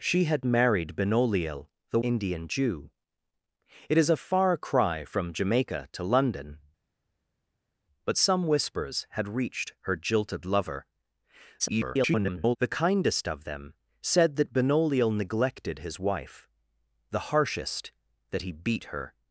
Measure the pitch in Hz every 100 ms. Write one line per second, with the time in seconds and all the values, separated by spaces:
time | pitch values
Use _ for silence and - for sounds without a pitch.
0 | - 180 160 151 127 120 123 101 82 85
1 | 101 113 123 101 80 71 71 _ _ 117
2 | 120 120 95 85 82 - 135 80 76 _
3 | _ _ _ _ _ _ _ - - 160
4 | 151 156 - 185 190 175 - 135 98 80
5 | 73 104 87 80 95 120 - 80 67 -
6 | 92 123 139 78 71 73 _ _ _ _
7 | _ _ _ _ _ _ _ _ _ _
8 | - - - 185 170 147 - - 69 127
9 | - - 101 113 123 - - _ - 90
10 | - 110 107 87 90 101 92 69 - _
11 | _ _ _ - - _ - 110 - 131
12 | 123 110 95 90 113 123 123 - 170 202
13 | 135 - - 76 76 73 71 - _ _
14 | - 180 165 139 147 127 131 147 160 135
15 | 113 107 92 110 127 - - 73 82 78
16 | 95 90 - - _ _ _ _ _ _
17 | _ 104 - 151 143 - 67 - - _
18 | _ _ _ 92 92 80 101 117 - 73
19 | 65 _ _